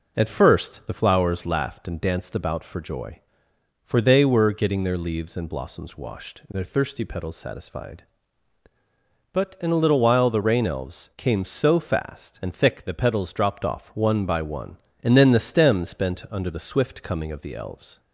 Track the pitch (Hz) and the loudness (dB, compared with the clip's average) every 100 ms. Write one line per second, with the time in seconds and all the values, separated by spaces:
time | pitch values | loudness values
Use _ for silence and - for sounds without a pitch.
0 | _ - 107 - 196 95 - - - - | _ -4 -4 6 6 6 2 -12 -12 0
1 | 107 92 87 87 87 80 65 - - 82 | 2 4 2 -2 -2 -2 -4 -8 -10 -4
2 | 95 90 - 101 80 82 - 90 78 65 | -2 -4 -4 -6 -4 -6 -6 -12 -8 -10
3 | 55 62 _ _ _ _ _ _ _ 123 | -10 -14 _ _ _ _ _ _ _ 2
4 | 113 131 143 120 107 104 101 98 95 90 | 4 4 6 4 2 0 -2 0 -2 -2
5 | 85 82 82 - 80 76 65 - 80 - | -2 -4 -6 -8 -8 -8 -8 -12 -14 -12
6 | 60 - - - - 95 90 139 135 - | -12 -12 -16 -20 -10 -8 -4 -2 -2 -4
7 | 107 90 80 - - 53 - - - 85 | -8 -6 -8 -10 -12 -12 -12 -12 -12 -18
8 | _ _ _ _ _ _ _ _ _ _ | _ _ _ _ _ _ _ _ _ _
9 | _ _ _ 185 196 - 170 165 156 143 | _ _ _ -4 -4 -4 -2 2 4 4
10 | 117 127 123 110 107 120 104 67 65 - | 4 4 4 2 2 2 0 -2 -8 -12
11 | - - 131 104 92 - 147 165 - - | -16 -6 -2 0 -2 0 2 2 0 -4
12 | - - - - 92 - 131 - - 87 | -4 -16 -20 -8 -8 0 0 0 -10 -2
13 | 123 107 92 - 101 - 82 50 - - | 0 0 -4 -2 -2 0 -6 -6 -10 -2
14 | 110 107 92 85 78 73 50 - _ _ | 0 2 0 -2 -4 -8 -10 -16 _ _
15 | 120 127 135 117 - - 151 98 85 - | 4 6 8 6 2 4 4 4 -2 -4
16 | 95 90 - 101 90 82 - 135 123 - | -4 -4 -8 -6 -4 -6 -4 -2 -2 -6
17 | - 82 78 76 76 57 50 50 - - | -8 -6 -6 -8 -10 -10 -12 -12 -18 -20
18 | _ | _